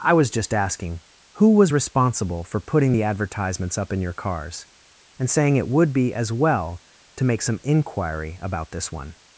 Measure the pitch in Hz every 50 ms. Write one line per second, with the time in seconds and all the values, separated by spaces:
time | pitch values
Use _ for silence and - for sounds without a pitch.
0 | - 147 175 165 143 117 - 113 101 - 113 104 98 92 - - 92 85 85 85
1 | _ _ _ _ _ _ _ - 208 220 220 208 202 165 143 143 - - _ 135
2 | 127 127 117 - 107 87 87 85 85 - - 104 - - - 156 139 131 123 113
3 | 107 107 104 98 104 95 - 107 98 92 92 - 92 90 - 107 98 - 98 95
4 | 92 87 85 - - 101 90 80 73 80 82 - - _ _ _ _ _ _ _
5 | _ _ _ - 131 127 - 156 147 143 143 131 82 69 123 156 170 151 131 135
6 | 127 123 - 113 117 104 113 117 151 160 143 101 82 80 87 90 _ _ _ _
7 | _ _ _ - 131 127 117 107 - - 113 95 - 139 151 156 143 - - 101
8 | 90 80 78 78 78 78 87 92 - 92 95 82 80 _ - 82 - - - 78
9 | 69 78 80 _ _ _ _